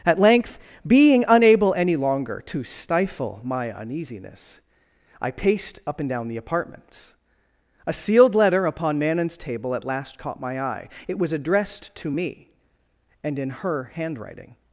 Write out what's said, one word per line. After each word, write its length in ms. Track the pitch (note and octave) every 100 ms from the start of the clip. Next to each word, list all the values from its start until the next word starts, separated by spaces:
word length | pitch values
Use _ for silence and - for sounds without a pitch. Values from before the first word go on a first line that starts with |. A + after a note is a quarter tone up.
At 140 | - E3
length, 380 | G#3 A#3+ - - - -
being 400 | D3+ B3+ D4 B3+ A#3
unable 460 | A#3 A3+ A3 G3
any 220 | F3+ F3+
longer 460 | D#3+ C3+ C#3 A#2+ G2 -
to 160 | D3+
stifle 760 | A#2 - - E3+ F#3+ - A#2 G2
my 280 | B2 B2+ A#2+
uneasiness, 920 | G2+ A2+ D3 C#3 G#2+ G2 F#2+ - - _ _ _ _ _ _
I 80 | B2
paced 480 | - G3 G3+ - -
up 140 | - D3
and 100 | C#3+
down 180 | B2 A#2
the 100 | A2+
apartments. 760 | - E3+ - - _ - - _ _ _ _ _ _ _
A 80 | -
sealed 420 | - - A3 B3+
letter 300 | G#3 G3+ F#3
upon 340 | F3 - D#3+ D3
Manon's 380 | D3+ E3+ E3+ -
table 380 | - A#2 B2+
at 100 | B2
last 320 | C3 C3 C3 -
caught 220 | D3 -
my 200 | C3 C3
eye. 300 | C3+ G#2+ - - -
It 120 | G3
was 140 | E3+
addressed 600 | D#3 C#3 G3 G3+ - -
to 160 | - D#3+
me, 400 | C#3+ F3 - _ _ _ _ _ _ _ _
and 160 | D3+ C#3+
in 100 | C3+
her 420 | B2+ F#3+ D3 A#2+
handwriting. 600 | E3+ D#3+ C3+ G2 E2+ - A#2+ _